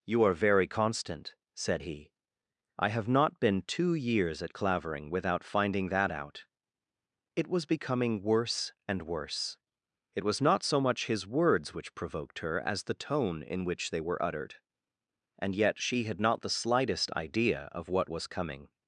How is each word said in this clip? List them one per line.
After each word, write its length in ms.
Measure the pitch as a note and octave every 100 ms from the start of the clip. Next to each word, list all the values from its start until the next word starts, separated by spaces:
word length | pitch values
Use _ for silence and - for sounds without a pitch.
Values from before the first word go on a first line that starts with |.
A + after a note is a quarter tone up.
"You 200 | - A#2
are 100 | G#2
very 340 | E2 G#2+ G2 F2+
constant," 680 | - A2 A2+ - D2+ - _ _
said 300 | - - E2+
he; 320 | E2+ D2 D2+ _ _ _ _ _ _ -
"I 100 | G#2
have 200 | A2+ G#2
not 320 | C3+ D#3 -
been 220 | A#2 G2
two 320 | - - F3
years 460 | E3 A#2+ A2 E2+ D2+
at 120 | F2
Clavering 560 | - G2+ F2+ E2 D2 D2
without 340 | F2+ F2+ F2
finding 460 | - G#2 G2+ G2 F#2
that 240 | F#2+ G2
out." 320 | D2+ D2 - - _ _ _ _ _ _ _ _
It 140 | - -
was 160 | F3+
becoming 580 | - E3 - B2 A#2+ G#2+
worse 520 | G2+ A2 A#2 - - _ -
and 200 | G2 D#2+
worse. 500 | E2 D2 - - - _ _ _ _ _
It 120 | -
was 180 | G2+ G#2
not 200 | C#3 G3
so 200 | - C#3+
much 240 | C3+ A#2 -
his 200 | A2 F#2
words 460 | C3 E3+ F#2+ D2
which 220 | E2+ -
provoked 460 | - E2+ E2 D2 -
her 200 | E2 E2
as 240 | - G2+
the 160 | - -
tone 420 | - D3 G#2+ D#2+
in 220 | - F#2
which 260 | F2 E2+ -
they 120 | E2+
were 200 | D#2+ F2
uttered. 340 | E2+ D#2 - - _ _ _ _ _ _ _ _
And 180 | G2 F#2+
yet 240 | G#2 -
she 240 | - B2
had 160 | A2 F2
not 220 | A2 A2+
the 160 | G2+ -
slightest 520 | A#2 B2 B2 F2 -
idea 580 | - D#2+ G#2 A#2 C#2+ C#2+
of 160 | - F2
what 220 | F#2 -
was 180 | E2 -
coming. 440 | - E2+ C#2 C#2+ _